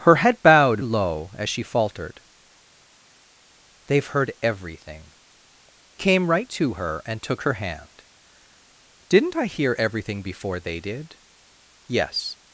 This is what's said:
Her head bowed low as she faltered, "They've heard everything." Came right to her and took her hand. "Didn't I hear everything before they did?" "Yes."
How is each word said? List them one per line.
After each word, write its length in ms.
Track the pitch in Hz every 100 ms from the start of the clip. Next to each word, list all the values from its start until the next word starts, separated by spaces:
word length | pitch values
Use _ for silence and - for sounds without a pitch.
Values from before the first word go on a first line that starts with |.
Her 140 | -
head 260 | 143 208 240
bowed 380 | 165 156 139 107
low 520 | 120 110 92 78 92
as 160 | 95 107
she 140 | -
faltered, 580 | 113 123 107 - 80 - - - - - - - _ _ _ _ _ _ _ _ - _ -
"They've 200 | 143 -
heard 260 | 143 127 -
everything." 720 | 117 101 90 78 - 78 78 - _ _ _ _ - _ _
Came 340 | - 196 185 175
right 200 | 165 254
to 240 | - 147
her 260 | 92 85 78 -
and 160 | 113
took 200 | - 127
her 120 | 147
hand. 480 | 107 98 76 - - - _ - - - - _ _ - _ _
"Didn't 260 | 185 330
I 120 | 330 240
hear 280 | - 135 117
everything 420 | 110 107 107 101
before 380 | 95 - 101 90
they 220 | 87 85
did?" 360 | 98 120 160 - _ _ - - _ _ -
"Yes." 500 | 120 76 - - - _